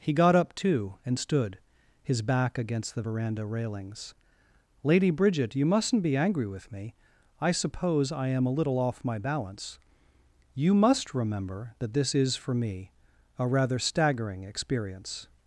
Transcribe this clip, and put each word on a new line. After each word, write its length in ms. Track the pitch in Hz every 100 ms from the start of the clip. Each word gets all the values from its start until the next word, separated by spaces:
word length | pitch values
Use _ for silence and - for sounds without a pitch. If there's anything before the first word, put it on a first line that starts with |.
He 120 | -
got 220 | 151 175
up 200 | 180 -
too 400 | - 196 139 98 95
and 140 | - 123
stood, 420 | - 147 107 92 _ _ _ _
his 180 | - 120
back 360 | 107 127 127 -
against 380 | 110 117 - -
the 60 |
veranda 460 | 110 110 113 110
railings. 680 | 104 113 113 101 98 110 - - _ _ _ _ _ _
'Lady 280 | 139 180 185
Bridget, 440 | 151 202 165 117
you 120 | 135 147
mustn't 340 | 214 - 233
be 160 | 165 135
angry 300 | 180 175 104
with 240 | 95 -
me. 240 | 98 101 _ _ _ _ _
I 120 | 160
suppose 600 | 175 156 - 180 156 135
I 180 | 147 131
am 180 | 131 127
a 60 |
little 260 | 135 156 127
off 260 | 127 -
my 140 | 123 110
balance, 600 | 117 151 95 101 - - _ _ _ _ _ _ _
you 200 | 131 160
must 400 | 202 220 269 -
remember 580 | 131 110 104 95 95 120 -
that 160 | 117
this 200 | 131 135
is 220 | 143 131 -
for 160 | -
me, 360 | 123 113 92 95 _ _ _ _ -
a 100 | 123
rather 320 | 135 131 123
staggering 680 | - - 151 123 107 92
experience.' 840 | 95 - - 127 101 95 - - - _